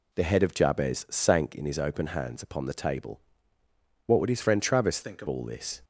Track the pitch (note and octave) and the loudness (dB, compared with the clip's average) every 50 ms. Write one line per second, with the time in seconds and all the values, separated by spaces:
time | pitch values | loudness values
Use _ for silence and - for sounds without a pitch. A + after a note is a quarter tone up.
0 | _ _ _ - F2 D#2+ G2+ F#2+ F#2+ E2+ - - E2 C#2 D2+ - C#2+ C2 B1+ - | _ _ _ -2 2 4 4 4 4 2 4 2 2 2 4 0 0 -2 -2 -4
1 | - - - - - - F#2 E2 D2 - - - D2 D2 C#2 D#2 C#2+ D2 D2 - | -6 -6 -2 2 4 4 4 4 2 -2 -6 -8 -6 -4 -4 -2 -4 -4 -4 -4
2 | D#2+ D2+ - E2 B1+ B1 A#1+ - - _ - D2+ C2+ C2+ C2+ - - E2 C#2 C2 | -6 -4 -4 -6 -6 -6 -10 -12 -14 _ -8 -6 -6 -6 -8 -4 -4 -4 -4 -4
3 | - A1 G#1 _ _ _ _ _ _ _ _ _ _ _ _ _ _ _ _ _ | -8 -12 -14 _ _ _ _ _ _ _ _ _ _ _ _ _ _ _ _ _
4 | _ - A#2+ - - A2+ B2 - - G#2+ G#2+ G#2 - - C3 B2+ G#2+ F#2 - - | _ 4 4 4 4 2 -2 0 2 2 2 2 2 2 2 2 2 2 0 0
5 | - A#2 F#2+ - G#2 F2 C2 B1+ A#1+ A1+ A#1 A1+ - - - - - | -8 -10 -14 -10 -6 -6 -6 -4 -6 -8 -10 -10 -10 -10 -12 -10 -14